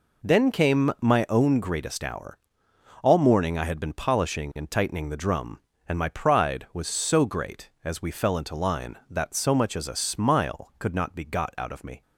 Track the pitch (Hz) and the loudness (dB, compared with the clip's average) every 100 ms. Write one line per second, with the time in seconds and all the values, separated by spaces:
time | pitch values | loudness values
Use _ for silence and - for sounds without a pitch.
0 | _ _ - 180 262 - 147 139 139 - | _ _ 2 4 4 4 4 4 2 2
1 | 117 120 110 113 143 131 92 82 76 - | 4 4 4 4 4 2 0 -4 -4 -8
2 | 67 55 - - _ _ _ _ _ - | -8 -8 -12 -20 _ _ _ _ _ -2
3 | 131 175 139 107 82 82 80 80 80 - | 4 6 8 6 4 -2 -2 -4 -6 -4
4 | - 123 82 - 73 73 76 110 98 87 | 0 0 0 -4 -8 -8 -6 -2 -2 -4
5 | 76 73 131 76 58 - _ _ - 85 | -6 -2 -2 -2 -4 -16 _ _ -6 -4
6 | 80 - 151 139 76 65 - 87 80 - | -2 -2 2 2 2 -2 -8 -8 -6 -6
7 | - 160 127 90 62 - - _ 82 82 | 0 2 2 -2 -8 -12 -20 _ -8 -6
8 | 85 - 107 87 73 78 92 78 62 - | -8 -2 0 0 -4 -4 -2 -2 -6 -14
9 | _ 85 78 - - 139 113 - 78 - | _ -6 -4 -2 0 2 0 -2 -6 -6
10 | - - 113 151 73 - - _ 107 87 | -6 -2 0 0 -2 -8 -16 _ -4 -2
11 | 85 87 73 90 78 - 62 69 - 62 | -4 -6 -6 -4 -4 -8 -10 -10 -14 -16
12 | _ | _